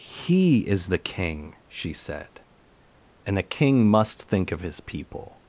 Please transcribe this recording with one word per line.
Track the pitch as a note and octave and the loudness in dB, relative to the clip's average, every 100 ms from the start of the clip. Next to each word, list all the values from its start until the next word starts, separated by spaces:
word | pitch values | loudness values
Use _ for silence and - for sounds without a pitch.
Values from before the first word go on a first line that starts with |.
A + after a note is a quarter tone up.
"He | - - - F#3 F#3 B2 - | -18 -10 2 4 6 4 2
is | G2 F2+ | -2 0
the | F2+ | -2
King," | - - F2 D#2 D2+ - _ | -2 -6 -6 -6 -12 -18 _
she | - F2 | -10 -8
said, | D2+ - D2 - - _ _ _ _ _ _ _ _ - | -8 -8 -10 -12 -20 _ _ _ _ _ _ _ _ -4
"and | G2 | -2
a | |
King | - - C#3 C3+ G#2+ | -2 0 2 6 6
must | G#2+ A2 - | 4 2 -4
think | - G2+ F2+ | -2 -2 0
of | F#2 | -6
his | F2 - | -8 -12
people. | - D#2 C2+ - - - | -12 -12 -10 -14 -16 -20